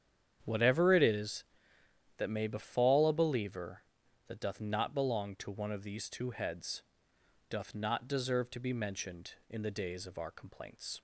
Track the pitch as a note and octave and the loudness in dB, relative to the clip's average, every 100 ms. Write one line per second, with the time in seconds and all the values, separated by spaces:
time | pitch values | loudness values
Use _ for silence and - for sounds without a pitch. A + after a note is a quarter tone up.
0 | _ _ _ _ - A2 A#2+ C#3 F3+ F#3 | _ _ _ _ -2 4 6 6 6 8
1 | C3 G#2 G#2+ - - _ _ _ _ _ | 6 4 -4 -8 -12 _ _ _ _ _
2 | _ - G2+ A2 A2 A2+ - - B2 C#3 | _ -4 -2 0 -2 -4 -4 2 6 6
3 | D#3 D#3 D#3+ C3 G2+ F#2+ F2 G2+ _ _ | 4 4 2 2 -2 -6 -8 -10 _ _
4 | _ _ _ G#2+ G2+ - G#2+ G#2+ B2+ C#3+ | _ _ _ -6 -6 -4 -2 0 0 0
5 | C3+ A2+ G2+ F#2+ - G2+ G#2 G#2 G2+ G#2 | 0 0 -2 -8 -8 -4 -4 -4 -6 -8
6 | - - B2+ A#2 F#2+ F2 - - _ _ | -8 -6 -6 -2 -4 -4 -8 -10 _ _
7 | _ _ _ _ _ G#2+ - G#2 G#2+ A#2+ | _ _ _ _ _ -6 -6 -4 0 0
8 | C3 C#3 B2+ B2 B2 B2 B2+ A#2+ G#2 F#2+ | 0 -2 0 0 0 -4 -4 -2 -2 -4
9 | F#2+ F2 D#2+ - _ A2+ G#2+ G2+ F#2 F2+ | -8 -8 -14 -16 _ -4 -4 -2 -4 -4
10 | F#2 F2+ D#2+ - - - G#1 - - - | -8 -6 -8 -8 -18 -14 -14 -12 -12 -10